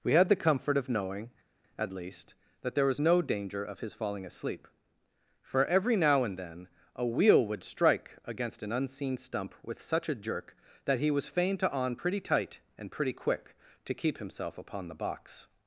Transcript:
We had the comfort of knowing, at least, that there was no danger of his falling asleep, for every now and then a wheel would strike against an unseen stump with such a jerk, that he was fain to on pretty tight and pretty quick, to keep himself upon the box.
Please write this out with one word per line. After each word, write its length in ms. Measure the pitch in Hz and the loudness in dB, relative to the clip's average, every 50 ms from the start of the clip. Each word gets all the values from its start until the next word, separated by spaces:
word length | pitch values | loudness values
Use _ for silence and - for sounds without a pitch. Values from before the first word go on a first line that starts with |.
| _ | _
We 100 | 123 131 | 4 6
had 160 | 165 185 175 | 6 6 6
the 120 | 202 - | 4 4
comfort 360 | - 160 147 127 - - 139 | 6 2 2 2 2 0 0
of 120 | 139 127 - | 0 0 0
knowing, 400 | 120 104 95 95 98 101 110 120 _ _ _ _ _ _ _ _ _ | 0 0 0 -2 -4 -6 -8 -10 _ _ _ _ _ _ _ _ _
at 160 | - 110 95 | -6 -4 -4
least, 440 | 95 92 87 92 - - - - - _ _ _ _ _ | -4 -6 -8 -8 -10 -12 -18 -20 -20 _ _ _ _ _
that 140 | - 127 - | -8 -2 0
there 100 | 143 139 | 2 2
was 160 | 139 127 143 | 2 2 2
no 220 | 147 160 175 180 | 4 4 4 4
danger 420 | 160 123 113 101 101 98 101 101 101 | 2 0 -2 -2 -2 -4 -4 -6 -6
of 160 | 98 101 - | -6 -6 -6
his 140 | - 107 - | -8 -8 -6
falling 320 | - 113 101 101 101 95 | -4 -4 -4 -4 -4 -8
asleep, 420 | 87 - - - 131 95 - - - _ _ _ _ _ _ _ _ _ _ _ _ _ _ | -10 -10 -6 -6 -6 -6 -6 -12 -20 _ _ _ _ _ _ _ _ _ _ _ _ _ _
for 220 | _ - - 131 135 | _ -2 0 0 2
every 320 | - 175 190 180 233 233 | 4 2 2 2 2 2
now 280 | 196 165 151 143 135 123 | 4 4 4 4 4 2
and 140 | 107 95 90 | 0 -2 -6
then 300 | 90 85 82 87 90 - _ _ _ _ _ | -8 -8 -10 -12 -14 -16 _ _ _ _ _
a 120 | - 123 | -4 -2
wheel 400 | 120 113 135 196 220 185 143 117 | -2 2 4 6 8 8 8 6
would 180 | 104 107 98 - | 2 -2 -6 -6
strike 540 | - - - 175 160 123 92 - - - - _ | -14 -2 4 4 4 4 4 -2 -14 -20 -14 _
against 360 | - 113 104 123 113 - - | -10 -6 -4 -4 -6 -4 -6
an 100 | 110 104 | -4 -2
unseen 440 | 113 127 135 127 - - 143 135 131 | -2 -2 -2 -2 -4 -6 -4 -4 -4
stump 380 | 123 - - - 107 95 95 - - - | -4 -6 -6 -4 -4 -4 -4 -10 -12 -10
with 160 | - 113 - | -10 -10 -8
such 300 | - - 160 170 - - | -4 -2 -2 0 0 -2
a 40 | 143 | -6
jerk, 440 | 107 101 113 95 87 - - - _ _ - - - _ | -4 -4 -4 -4 -4 -6 -10 -20 _ _ -20 -20 -8 _
that 160 | - 135 120 | -2 0 2
he 100 | 143 151 | 2 2
was 160 | 143 143 - | 2 0 -2
fain 300 | - - 180 175 190 196 | 0 0 0 0 0 0
to 160 | 180 190 180 | 0 -2 -2
on 240 | 143 135 127 127 123 | 0 0 -2 -2 -2
pretty 260 | - - 180 185 202 | -2 -2 -2 -4 -2
tight 420 | - - 156 120 98 - - - _ _ _ - | -2 0 0 0 0 -2 -10 -20 _ _ _ -10
and 100 | 107 98 | -10 -10
pretty 240 | - - 147 131 120 | -4 -2 -2 -2 -2
quick, 420 | - - 151 120 - - - - _ - - - _ _ | -2 0 0 0 0 -4 -20 -20 _ -20 -20 -20 _ _
to 80 | - 127 | -6 -6
keep 240 | - - 156 - | -2 -2 -2 -2
himself 400 | - 110 95 - - 95 85 - | -2 -8 -10 -6 -6 -6 -6 -6
upon 300 | - 85 - - 101 92 | -8 -12 -8 -8 -8 -6
the 80 | 85 76 | -8 -8
box. 520 | - 107 95 80 - _ - - - - _ _ _ _ | -4 -4 -4 -4 -6 _ -16 -16 -16 -16 _ _ _ _